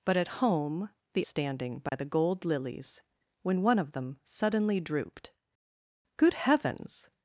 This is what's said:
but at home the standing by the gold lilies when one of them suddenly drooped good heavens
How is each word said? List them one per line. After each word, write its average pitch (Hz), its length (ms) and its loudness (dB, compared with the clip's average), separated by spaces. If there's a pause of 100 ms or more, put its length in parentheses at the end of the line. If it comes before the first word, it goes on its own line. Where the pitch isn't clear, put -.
but 185 120 2
at 175 100 0 (120)
home 170 500 0 (240)
the 185 140 -2
standing 131 540 -4
by - 180 -6
the 135 80 -6
gold 160 400 2
lilies 135 580 -4 (400)
when 185 200 0
one 226 160 4
of 151 140 -2
them 131 320 -6
suddenly 214 560 0
drooped - 520 -6 (840)
good 339 180 6
heavens - 760 0 (140)